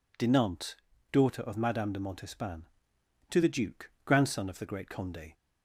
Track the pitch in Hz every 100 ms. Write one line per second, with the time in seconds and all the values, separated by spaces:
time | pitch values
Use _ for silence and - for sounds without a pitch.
0 | _ - 117 135 110 87 - - _ _
1 | _ 139 131 - - 104 117 113 104 98
2 | 98 90 101 - 107 82 - _ _ _
3 | _ _ _ 175 170 139 95 - - _
4 | - 139 139 - 95 90 107 98 95 -
5 | 95 85 78 _ _ _